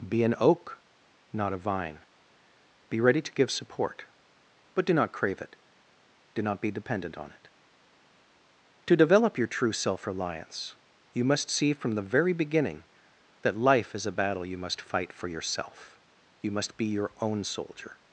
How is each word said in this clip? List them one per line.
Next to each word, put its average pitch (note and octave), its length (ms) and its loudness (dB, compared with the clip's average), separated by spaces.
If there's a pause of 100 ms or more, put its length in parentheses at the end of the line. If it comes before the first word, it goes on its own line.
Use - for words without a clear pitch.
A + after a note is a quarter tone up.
Be A2+ 160 2
an A#2 160 4
oak, - 400 4 (520)
not G2+ 220 -2
a F#2+ 40 -6
vine. F2+ 420 -4 (880)
Be A2+ 100 -2
ready B2+ 220 6
to - 100 -8
give C3 200 2
support, - 540 -6 (680)
but F3+ 120 0
do F3+ 100 4
not B2 160 4
crave F#2+ 280 -2
it; - 160 -14 (800)
do A#2 80 -2
not G#2 180 -2
be G#2+ 120 -2
dependent G2 480 -6
on D2 120 -12
it. - 180 -20 (1400)
To F3 80 8
develop F#3 420 6
your A#2+ 80 0
true A2 260 0
self - 360 -4
reliance, F2+ 680 -8 (380)
you A#2+ 100 0
must C#3 280 0
see D3 200 2
from C#3+ 200 -2
the G2+ 180 -4
very D#3+ 240 4
beginning D3 500 0 (600)
that G2 120 2
life A#2+ 380 4
is G#2 140 -6
a F#2 100 -4
battle G2 300 -2
you F#2 120 -6
must F2+ 240 -8
fight F2+ 300 -4
for - 160 -10
yourself, - 720 -8 (420)
you G#2 120 -2
must G2+ 240 -4
be A2+ 80 -2
your G#2 260 -2 (100)
own G#2+ 220 -2
soldier. - 560 -10 (140)